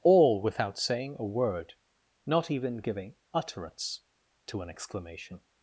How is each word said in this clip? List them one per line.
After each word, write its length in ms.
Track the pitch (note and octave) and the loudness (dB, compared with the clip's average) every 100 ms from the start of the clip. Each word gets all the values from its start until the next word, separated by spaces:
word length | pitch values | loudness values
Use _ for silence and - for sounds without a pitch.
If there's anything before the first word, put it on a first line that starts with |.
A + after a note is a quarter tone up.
All 400 | E3+ F#3 C#3+ G#2 | 10 10 8 6
without 360 | G#2+ - G#2 - | 0 -2 -4 -4
saying 400 | - A#2+ C3+ C#3+ | -2 -2 -4 -6
a 60 | |
word 480 | G#2+ A2 A#2+ F2 E2 - _ _ _ _ | -4 0 0 -2 -8 -20 _ _ _ _
not 260 | - E3 - | -2 0 0
even 260 | C#3 B2 A#2 | -4 -4 -4
giving 380 | A2 G2 F#2+ - _ | -6 -6 -10 -18 _
utterance 680 | E3 - - E2 - - - _ _ _ _ - | -6 -6 -10 -12 -10 -10 -10 _ _ _ _ -10
to 140 | G#2 | -10
an 80 | F2 | -8
exclamation! 720 | - - G2 E2+ E2 - F#3 _ _ | -12 -10 -10 -10 -14 -14 -18 _ _